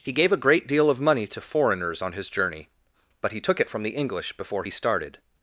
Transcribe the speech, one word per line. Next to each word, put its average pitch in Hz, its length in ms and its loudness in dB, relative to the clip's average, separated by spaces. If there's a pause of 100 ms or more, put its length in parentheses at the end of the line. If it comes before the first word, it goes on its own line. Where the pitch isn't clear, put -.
He 139 80 -6
gave 160 200 4
a 196 60 4
great 135 300 4
deal 151 220 4
of 127 100 2
money 139 280 2
to - 140 -10
foreigners 92 600 0
on 92 120 -4
his 95 160 -8
journey; 82 400 -4 (520)
but 104 100 -2
he 107 100 -8
took 185 180 0
it - 100 2
from 110 140 -6
the 107 80 -2
English 113 460 -4
before 98 260 -4
he 92 100 -6
started. 87 480 -2 (240)